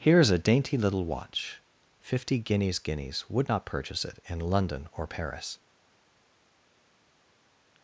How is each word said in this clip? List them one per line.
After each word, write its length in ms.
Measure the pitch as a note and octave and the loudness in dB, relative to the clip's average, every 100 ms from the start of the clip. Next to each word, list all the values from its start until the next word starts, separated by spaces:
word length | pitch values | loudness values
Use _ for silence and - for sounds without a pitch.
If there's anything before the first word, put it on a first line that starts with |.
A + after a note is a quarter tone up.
"Here 180 | D3+ F3 | 8 6
is 120 | B2 | 6
a 80 | F2+ | 6
dainty 400 | - B2 C3+ C3 | 6 4 2 0
little 260 | G#2 F#2+ | 2 0
watch. 580 | E2+ C2 - - - - _ _ _ _ | -2 -4 -6 -10 -10 -16 _ _ _ _
Fifty 400 | - B2+ - C3 | -6 -4 -2 -4
guineas 400 | A2 G#2 G2 F2 | 0 0 2 -2
guineas 460 | - D2+ C2+ - - | -4 -6 -6 -10 -4
would 240 | A2 C#3 | -2 0
not 160 | G#2 | -2
purchase 400 | - D2 C2+ D2+ | -2 -6 -6 -8
it 140 | - - - | -8 -12 -10
in 120 | E2+ | -6
London 480 | E2 G2 F#2 D2 E2 | 0 2 0 -4 -8
or 120 | - D#2+ | -10 -8
Paris. 500 | - D#2+ - - - _ _ _ _ _ _ _ _ _ _ _ _ _ _ _ _ _ _ _ _ _ _ | -6 -8 -8 -12 -14 _ _ _ _ _ _ _ _ _ _ _ _ _ _ _ _ _ _ _ _ _ _